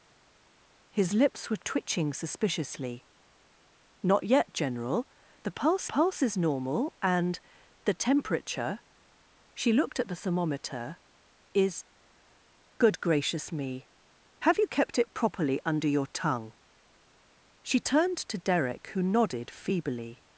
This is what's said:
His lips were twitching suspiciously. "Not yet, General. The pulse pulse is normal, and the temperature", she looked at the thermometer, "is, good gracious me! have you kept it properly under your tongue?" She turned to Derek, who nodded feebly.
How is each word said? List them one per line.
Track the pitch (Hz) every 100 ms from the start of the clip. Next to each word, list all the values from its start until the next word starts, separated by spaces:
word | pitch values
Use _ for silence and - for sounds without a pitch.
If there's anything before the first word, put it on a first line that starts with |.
| _ _ _ _ _ _ _ _ _
His | - 180
lips | 208 277 - -
were | 220 -
twitching | 240 - - 151
suspiciously. | 135 160 - 208 - 147 - 131 120 _ _ _ _ _ _ _ _ _ _
"Not | 185 190
yet, | 202 262 -
General. | - 143 120 120 175 - _ - -
The | -
pulse | - 285 381 -
pulse | 262 349 -
is | 247 190
normal, | 165 135 131 156 285 _
and | 190 180 180 175 - - - _ -
the |
temperature", | 185 226 285 - 170 - - 120 220 _ _ _ _ _ _ _
she | - 240
looked | 226 - -
at | 180
the | 180
thermometer, | 190 175 170 139 - 127 120 175 _ _ _ _ _
"is, | 202 190 - - _ _ _ _ _ _ _ _ _
good | 220 -
gracious | 175 151 - 160 -
me! | 156 135 127 - _ _ _ _ _
have | 311 349
you | 427
kept | - - -
it | -
properly | - 220 - 147 135
under | 165 156 151
your | 143 135
tongue?" | - 160 123 110 - _ _ _ _ _ _ _ _ _ _
She | - 254
turned | - 285 370 359
to | - 190
Derek, | - 180 127 - -
who | 190
nodded | 185 220 214 120 123
feebly. | - - 190 - 120 117 120 _